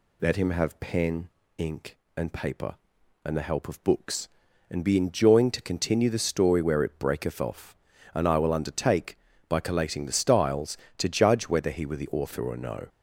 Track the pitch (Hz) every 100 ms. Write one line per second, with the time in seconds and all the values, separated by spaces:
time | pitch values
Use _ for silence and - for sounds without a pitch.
0 | _ _ 82 90 92 87 80 - - 90
1 | 85 82 87 _ _ - 82 78 - _
2 | _ - 82 - 73 - - - _ _
3 | _ _ 76 78 78 76 - 76 - 78
4 | - - - _ _ _ _ 90 85 98
5 | 90 - 110 113 123 - - 87 - 113
6 | 120 110 - - 90 90 82 76 65 _
7 | 69 76 82 - 60 - - _ _ _
8 | - - 85 80 80 80 78 - 135 90
9 | - - _ _ _ 80 - 87 80 73
10 | 69 - - 117 73 69 76 - - -
11 | 90 - 107 117 - 82 76 71 71 76
12 | 71 73 69 - 60 60 62 50 50 _